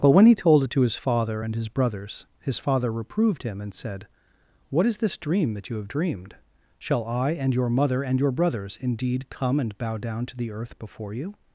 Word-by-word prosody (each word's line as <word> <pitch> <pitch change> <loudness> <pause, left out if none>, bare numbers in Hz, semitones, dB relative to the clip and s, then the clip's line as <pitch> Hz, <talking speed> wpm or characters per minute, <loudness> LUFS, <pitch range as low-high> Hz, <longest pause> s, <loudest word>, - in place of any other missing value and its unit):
But 140 - +8
when 195 +8 +10
he 235 - +12
told 160 -9 +6
it 135 - -1
to 135 - +1
his 120 -4 +3
father 115 -3 -1
and 110 0 -4
his 115 -1 -3
brothers, 110 -4 -3
his 135 - -3
father 130 -4 0
reproved 190 - 0
him 105 -5 -6
and 100 -2 -9
said, 100 +2 -8 0.6
"What 175 +9 +3
is 230 -3 +1
this 215 -4 0
dream 160 - 0
that 100 -3 -10
you 115 - -4
have 105 -1 -8
dreamed? 140 - -4 0.4
Shall 115 -2 -1
I 125 +4 0
and 135 -5 0
your 125 -1 +1
mother 130 +1 +2
and 130 -1 0
your 140 -1 +3
brothers 115 - -1
indeed 125 +1 -2
come 130 +2 0
and 115 -7 -3
bow 115 -2 -3
down 115 +2 -5
to 125 - -12
the 120 -2 -4
earth 110 +3 -9
before 105 -1 -10
you?" 175 - -7
125 Hz, 225 wpm, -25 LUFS, 110-140 Hz, 0.6 s, he